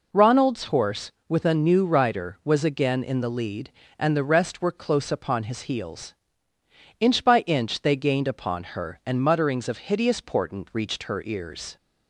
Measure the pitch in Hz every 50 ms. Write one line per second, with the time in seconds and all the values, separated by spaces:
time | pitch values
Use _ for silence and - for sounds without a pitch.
0 | _ _ - 190 208 220 254 269 269 262 240 - - - - 135 110 101 104 -
1 | - - _ _ _ _ 160 160 - 170 160 156 151 165 180 190 190 175 165 139
2 | 131 117 101 98 87 90 - _ _ 147 151 143 143 160 139 - 139 127 127 131
3 | 123 - 135 127 120 120 120 123 117 104 101 110 131 - _ _ - - _ -
4 | - 156 151 147 135 139 160 170 185 - - - 180 175 - _ - - 151 143
5 | - - 156 - - - 131 117 110 107 123 - - - 139 113 92 82 80 -
6 | - - _ _ _ _ _ _ _ _ _ _ _ _ _ _ - - _ _
7 | 220 240 247 - - 247 240 240 - - 160 131 117 110 - - - 151 143 135
8 | 135 143 135 139 139 135 123 - - 98 90 87 90 - - 98 87 82 82 _
9 | _ 127 127 127 131 151 165 160 160 147 131 127 117 - 113 - - - 202 202
10 | 233 240 233 - _ - - 110 92 80 95 98 90 - - 113 110 101 - -
11 | - - 107 95 - 101 110 95 87 82 - - - - - _ _ _ _ _
12 | _